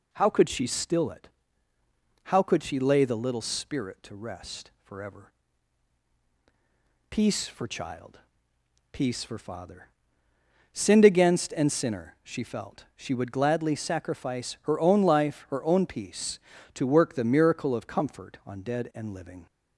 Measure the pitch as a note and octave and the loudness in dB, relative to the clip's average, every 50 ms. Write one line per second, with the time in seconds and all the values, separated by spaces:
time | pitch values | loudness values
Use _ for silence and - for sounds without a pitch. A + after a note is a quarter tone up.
0 | _ _ _ - F#3+ G#3+ - - E3+ - - - - - - - - _ E3+ E3+ | _ _ _ 0 0 2 6 4 4 4 4 -4 -4 -4 -4 -6 -4 _ -2 -2
1 | D#3 G#2+ D#2+ - - - _ _ _ _ _ _ _ _ _ _ _ _ _ _ | -2 -2 -6 -12 -20 -20 _ _ _ _ _ _ _ _ _ _ _ _ _ _
2 | _ _ _ _ _ - - F#3+ F#3+ - F#3+ D#3+ - - C#3+ C3 C3 C3+ C#3+ C#3+ | _ _ _ _ _ 2 2 2 4 4 0 0 0 -4 -4 -2 2 4 4 4
3 | C#3 B2 A#2+ A2 A#2 B2+ A#2+ A2+ A2 - - - - _ D#3 C#3 G#2 F#2+ - _ | 4 2 0 -4 -4 -4 -4 -4 -6 -6 -6 -8 -6 _ -6 -6 -6 -8 -12 _
4 | - - G#2+ G2+ A2 A#2 F#2+ E2+ - - - - - - _ _ _ _ G2+ G2 | -18 -18 -16 -12 -12 -12 -12 -12 -14 -16 -16 -16 -16 -20 _ _ _ _ -14 -12
5 | G2+ G2+ F#2 G2+ G2 _ _ _ _ _ _ _ _ _ _ _ _ _ _ _ | -12 -14 -14 -18 -20 _ _ _ _ _ _ _ _ _ _ _ _ _ _ _
6 | _ _ _ _ _ _ _ _ _ _ _ _ _ _ _ _ _ _ _ _ | _ _ _ _ _ _ _ _ _ _ _ _ _ _ _ _ _ _ _ _
7 | _ _ - - G#3+ G#3+ F#3+ - - - - - B2 A#2 - - F2+ E2 E2 E2+ | _ _ -2 2 2 2 0 -2 -6 -10 -10 -12 -10 -10 -8 -10 -10 -10 -10 -16
8 | - - - - _ _ _ _ _ _ _ _ _ _ _ _ _ _ - - | -18 -20 -20 -20 _ _ _ _ _ _ _ _ _ _ _ _ _ _ -6 -4
9 | C#3+ B2+ A#2 - - - A#2 G#2 - - F2+ F2+ F2+ - F2+ F2+ - _ _ _ | -4 -4 -4 -6 -10 -10 -12 -14 -12 -14 -14 -14 -14 -16 -20 -20 -20 _ _ _
10 | _ _ _ _ _ _ _ _ _ _ _ _ _ _ _ - - - G3+ A3 | _ _ _ _ _ _ _ _ _ _ _ _ _ _ _ -4 2 6 8 10
11 | G#3 G#3 F3 F3+ F3+ F3 F3 E3+ - - - E3 D3 D3 - - - A#2+ G#2+ F2+ | 10 8 8 8 4 4 4 2 -2 -6 -2 0 0 0 0 0 -4 -4 -4 -6
12 | D#2+ - _ _ _ - - - A2 - - A2+ G2 G2+ _ - - _ _ _ | -10 -16 _ _ _ -12 -10 -10 -10 -8 -10 -12 -12 -12 _ -20 -20 _ _ _
13 | - - C3+ A#2+ B2 A#2+ - C3 C#3 D3 D#3+ E3+ D#3+ D#3 D3+ - - - F3 D#3 | -6 -6 -4 -4 -4 -4 -2 0 2 2 2 0 0 -2 -4 -4 -4 -6 -6 -4
14 | - - D#3 - - C3 B2+ B2 A#2+ - - _ _ - D#3 D3+ D#3+ F3 G3+ G#3 | -4 -6 -8 -6 -6 -8 -8 -6 -8 -10 -14 _ _ -4 -2 2 4 4 4 6
15 | G3 F3+ D3+ D3+ D3+ D3 - - - _ C#3 C3 B2 D#3+ F3 F#3+ F3+ - - A#2+ | 6 4 4 4 2 0 -4 -10 -10 _ -8 -4 0 2 2 2 2 0 -4 -10
16 | G2+ F2+ - - - - - - _ - - - - - _ - C#3 B2 C#3 D#3+ | -10 -10 -12 -10 -10 -10 -10 -12 _ -20 -20 -20 -20 -20 _ -4 -2 4 4 4
17 | E3 - - C3+ A#2 A#2 B2+ D3+ D#3+ E3 D#3+ - - C#3 B2 A2+ - - - - | 4 4 0 -2 0 2 4 4 4 4 2 0 -2 -4 -4 -4 -6 -4 -4 -2
18 | F3 C3 - - F#2+ G2 - - _ - G2+ G2 F#2 A#2 A#2+ B2 A#2+ A#2+ _ A#2 | -2 -2 -6 -14 -18 -18 -20 -20 _ -14 -14 -12 -8 -6 -6 -6 -6 -8 _ -12
19 | A2 G#2+ G2 F#2 F2 F#2 F2+ F2+ E2+ _ _ _ _ _ _ | -10 -10 -10 -12 -14 -16 -18 -20 -20 _ _ _ _ _ _